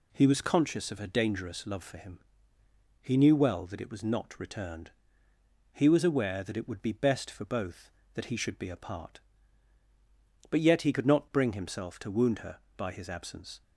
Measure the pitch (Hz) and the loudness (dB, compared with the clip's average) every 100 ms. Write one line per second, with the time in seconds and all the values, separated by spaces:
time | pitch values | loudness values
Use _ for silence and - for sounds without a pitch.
0 | _ - 135 139 - 175 147 - - 101 | _ 4 6 6 2 2 2 -4 -8 -10
1 | 101 120 113 98 90 85 104 98 - 82 | -2 0 0 -2 -6 -10 -8 -8 -8 -16
2 | 98 90 _ _ _ _ _ _ _ _ | -16 -18 _ _ _ _ _ _ _ _
3 | - 131 143 151 139 90 90 101 - 104 | 0 6 6 8 4 2 -8 -10 -10 -6
4 | 110 113 - - 90 - 90 82 80 _ | -2 -2 -4 -12 -10 -8 -8 -10 -14 _
5 | _ _ _ _ _ _ _ - 143 165 | _ _ _ _ _ _ _ 2 4 6
6 | 175 139 101 95 98 104 - 104 113 101 | 4 0 -2 -4 -6 -6 -6 -4 -4 0
7 | 139 131 - - 104 123 92 - - _ | 0 0 -6 -12 -6 -4 -4 -10 -20 _
8 | _ - - - - - 92 87 - 90 | _ -12 -6 -6 -6 -6 -10 -10 -10 -12
9 | 80 - _ _ _ _ _ _ _ _ | -12 -20 _ _ _ _ _ _ _ _
10 | _ _ _ _ _ 156 160 165 147 139 | _ _ _ _ _ 2 4 4 2 2
11 | 127 147 - 139 127 101 85 - 90 - | 4 4 4 0 0 -2 -8 -8 -10 -10
12 | 110 101 123 104 85 - _ - 95 90 | -4 2 2 0 -8 -16 _ -8 -8 -8
13 | 92 87 - 85 - - _ | -10 -10 -12 -14 -16 -18 _